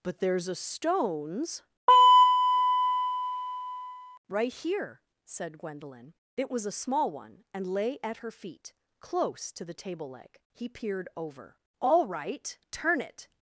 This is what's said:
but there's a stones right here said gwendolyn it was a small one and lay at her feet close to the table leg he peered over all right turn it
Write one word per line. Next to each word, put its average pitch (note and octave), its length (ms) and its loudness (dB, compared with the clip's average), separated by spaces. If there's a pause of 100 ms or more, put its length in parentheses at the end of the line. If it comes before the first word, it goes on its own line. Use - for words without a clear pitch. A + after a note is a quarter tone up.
but F3+ 160 -8
there's F#3 280 2
a F#3 80 -4
stones A3+ 1040 -2 (2750)
right A3+ 240 -2
here D#4+ 480 -6 (240)
said D#3+ 340 -10
gwendolyn D3 560 -14 (220)
it C4 140 -2
was A#3+ 140 -4
a G#3 60 -4
small B3+ 400 -2
one A2+ 420 -14
and F#3+ 140 -6
lay G3+ 360 -2
at A3 160 -6
her A3+ 120 -10
feet - 420 -14 (280)
close B3+ 520 -4
to - 120 -12
the E3 100 -10
table E3 340 -10
leg - 300 -18 (120)
he A#3+ 160 -10
peered G3 480 -6
over C3+ 420 -10 (220)
all D4 280 6
right E3+ 500 -8 (140)
turn D#4 280 0
it - 280 -10 (220)